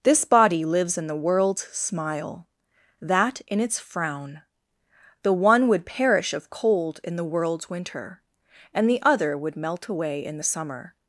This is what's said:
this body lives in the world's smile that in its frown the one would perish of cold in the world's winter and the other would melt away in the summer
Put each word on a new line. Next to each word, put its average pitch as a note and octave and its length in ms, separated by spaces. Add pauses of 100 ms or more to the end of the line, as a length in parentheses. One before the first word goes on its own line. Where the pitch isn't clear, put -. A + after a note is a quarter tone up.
this D4 220
body G3+ 400
lives F3 320
in D#3+ 80
the D#3 100
world's F#3 560
smile D#3 760 (520)
that F#3 480
in G3+ 120
its A#3 200
frown D3 640 (800)
the G3 120
one A3 340
would F#3 180
perish A#3 480
of - 160
cold F3 540
in E3+ 140
the E3+ 60
world's E3 460
winter F3 540 (500)
and A3 160
the B3 140
other F3+ 340
would D3+ 180
melt D#3+ 320
away D#3 380
in D3+ 140
the D3 60
summer D#3 520 (120)